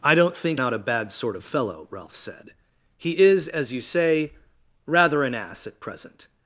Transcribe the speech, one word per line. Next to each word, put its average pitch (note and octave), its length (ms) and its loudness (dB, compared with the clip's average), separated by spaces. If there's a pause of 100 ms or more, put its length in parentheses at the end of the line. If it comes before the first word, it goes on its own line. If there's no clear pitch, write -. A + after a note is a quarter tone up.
"I D3+ 120 6
don't E3+ 200 4
think D#3+ 260 -2
out B2 140 0
a A2 60 -4
bad A2 320 -2
sort A2 240 -4
of F2 100 -12
fellow," F#2 460 -4
Ralph F2+ 240 -14
said. - 380 -10 (440)
"He E3+ 220 -4
is, F#3+ 280 6
as C#3 260 -4
you B2+ 80 -6
say, D#3+ 520 0 (520)
rather D3+ 380 4
an B2 120 -2
ass G2+ 320 -8
at - 120 -16
present. - 480 -14 (180)